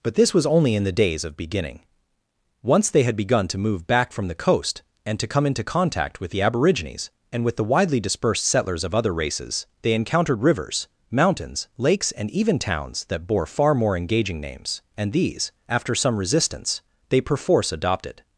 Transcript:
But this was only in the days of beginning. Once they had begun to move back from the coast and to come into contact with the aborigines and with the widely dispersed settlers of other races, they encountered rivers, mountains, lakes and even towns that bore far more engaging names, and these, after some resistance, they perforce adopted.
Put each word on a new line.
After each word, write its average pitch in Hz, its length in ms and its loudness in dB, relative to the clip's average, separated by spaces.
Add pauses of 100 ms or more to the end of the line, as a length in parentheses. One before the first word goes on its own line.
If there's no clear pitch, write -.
But 117 120 -4
this 233 180 4
was 165 120 4
only 147 300 4
in 101 80 2
the 95 80 0
days 87 320 2
of 76 140 -8
beginning. 82 440 -6 (800)
Once 160 260 2
they 151 140 4
had 120 140 0
begun 104 320 2
to 98 100 -4
move 98 280 -2
back 120 260 2
from 98 160 -4
the 82 60 -6
coast - 480 0 (220)
and 107 140 -4
to 113 80 -4
come 143 200 0
into 123 160 -2
contact 156 580 -2
with 90 100 -6
the 95 100 -2
aborigines 117 720 0 (220)
and 120 120 -2
with 117 120 0
the 110 80 0
widely 143 340 2
dispersed 104 460 -2
settlers 92 400 0
of 90 100 -4
other 110 180 0
races, 73 540 -4 (140)
they 113 120 0
encountered 117 500 0
rivers, 113 440 0 (240)
mountains, 123 560 0 (100)
lakes 160 360 0
and 107 180 -6
even 208 280 0
towns 73 460 -4
that 87 220 -6
bore 95 200 2
far 147 280 2
more 107 220 2
engaging 87 440 -2
names, - 400 -10 (160)
and 104 160 -2
these, 147 380 -2 (160)
after 120 280 -2
some 117 220 0
resistance, 98 640 -2 (280)
they 131 120 4
perforce 139 520 0
adopted. 87 500 -4 (140)